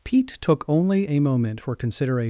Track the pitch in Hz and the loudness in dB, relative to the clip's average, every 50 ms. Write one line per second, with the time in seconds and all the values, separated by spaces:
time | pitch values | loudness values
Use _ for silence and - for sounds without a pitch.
0 | _ - - 262 254 - - - - - 156 - - - 151 160 175 190 196 196 | _ 2 2 2 2 0 -8 -6 0 0 0 0 0 0 0 2 2 2 0 0
1 | 196 151 147 143 143 139 131 123 117 110 110 110 - 131 120 - - 117 - - | 0 0 0 0 2 2 2 2 0 -2 -4 -6 -6 -8 -6 -4 -4 -6 -2 -2
2 | 135 127 127 123 117 | -2 -2 0 0 0